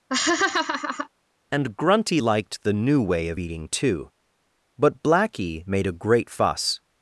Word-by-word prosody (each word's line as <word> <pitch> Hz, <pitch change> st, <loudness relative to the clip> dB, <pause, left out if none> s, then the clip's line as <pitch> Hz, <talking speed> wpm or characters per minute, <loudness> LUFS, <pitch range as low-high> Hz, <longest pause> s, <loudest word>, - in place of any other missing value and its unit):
And 140 Hz, -7 st, -2 dB
Grunty 195 Hz, -4 st, +3 dB
liked 110 Hz, -4 st, 0 dB
the 105 Hz, -, +1 dB
new 130 Hz, +7 st, +3 dB
way 85 Hz, -5 st, -1 dB
of 85 Hz, +2 st, -6 dB
eating, 85 Hz, -3 st, -8 dB
too. -, -, -1 dB, 0.7 s
But 150 Hz, -3 st, +2 dB
Blackie 105 Hz, -, +1 dB
made 95 Hz, 0 st, -1 dB
a 95 Hz, -, -2 dB
great 110 Hz, +6 st, +1 dB
fuss. -, -, 0 dB
105 Hz, 130 wpm, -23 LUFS, 90-145 Hz, 0.7 s, Grunty